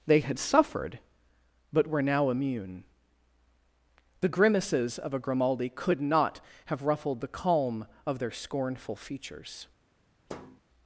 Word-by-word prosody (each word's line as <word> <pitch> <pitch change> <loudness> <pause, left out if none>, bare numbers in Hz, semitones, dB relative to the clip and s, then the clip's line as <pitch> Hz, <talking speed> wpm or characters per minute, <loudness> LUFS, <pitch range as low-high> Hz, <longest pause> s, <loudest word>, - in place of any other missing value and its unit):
They 150 0 +8
had 140 -3 -4
suffered, 310 - +3 0.7
but 155 0 +4
were 155 -2 0
now 140 0 +3
immune. 120 -9 -4 1.4
The 185 - +3
grimaces 185 - +3
of 155 -3 -7
a - - +1
Grimaldi 130 -1 0
could 170 +4 -1
not 150 0 +2 0.3
have 155 -3 -4
ruffled 150 -3 -1
the 140 - -6
calm 130 - 0 0.2
of 140 -3 -2
their 120 -4 -4
scornful 130 -5 -5
features. 135 +6 -11
140 Hz, 120 wpm, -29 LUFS, 125-155 Hz, 1.4 s, They